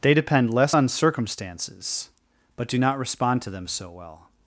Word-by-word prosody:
They 140 Hz, +1 st, +6 dB
depend 140 Hz, -6 st, +3 dB
less 140 Hz, +5 st, +4 dB
on 145 Hz, -4 st, +6 dB
circumstances, 115 Hz, -, -2 dB, 0.5 s
but 120 Hz, -1 st, -6 dB
do 125 Hz, -, -2 dB
not 135 Hz, +1 st, +2 dB
respond 125 Hz, 0 st, -1 dB
to -, -, -9 dB
them 95 Hz, -2 st, -11 dB
so 90 Hz, +1 st, -5 dB
well. 85 Hz, -2 st, -19 dB
125 Hz, 175 wpm, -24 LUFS, 95-135 Hz, 0.5 s, They